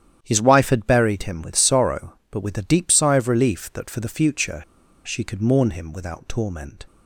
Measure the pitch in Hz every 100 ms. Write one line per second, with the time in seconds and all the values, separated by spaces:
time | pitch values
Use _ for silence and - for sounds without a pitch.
0 | _ _ - 104 120 135 131 123 - 123
1 | 113 101 - 85 - - - 131 101 69
2 | 90 _ _ 110 101 107 98 170 175 -
3 | 151 139 120 120 131 92 - - - -
4 | 110 - 156 - - 78 - _ _ _
5 | - - - 95 113 135 120 85 82 87
6 | 87 82 - - 107 82 69 62 - _